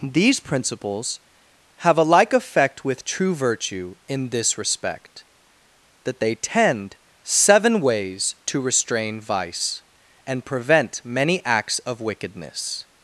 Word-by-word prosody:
These 165 - +3
principles 120 -5 -4 0.6
have 165 -2 +3
a 165 - +6
like 175 +9 +5
effect 235 - +1
with 130 -2 -4
true 190 -1 -1
virtue 100 - -4
in 135 -1 -5
this 120 -3 +1
respect, - - -4 0.8
that - - -6
they 110 +1 0
tend 155 - 0 0.3
seven 215 +1 +6
ways 100 - -1
to 145 - -1
restrain 110 -4 0
vice, 90 -5 -4 0.4
and 130 -2 -6
prevent 140 +4 +1
many 135 +9 0
acts 110 -3 +1
of 125 -1 -8
wickedness. 110 -3 -7
130 Hz, 120 wpm, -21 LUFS, 110-160 Hz, 0.8 s, a